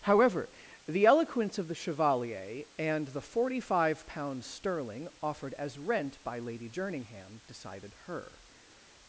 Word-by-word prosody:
However, 215 +4 +6 0.4
the 185 +7 +5
eloquence 230 - +6
of 190 - -3
the 170 - -5
Chevalier 140 - 0
and 155 -2 0
the 140 +1 -6
forty 250 - 0
five 165 -8 +2
pounds 140 -5 -6
sterling 160 - -5
offered 150 -2 -4
as 145 -1 -7
rent 145 - -1
by 120 - -5
Lady 120 0 -8
Jerningham 115 - -7
decided - - -14
her. - - -10
155 Hz, 130 wpm, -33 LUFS, 130-195 Hz, 0.4 s, However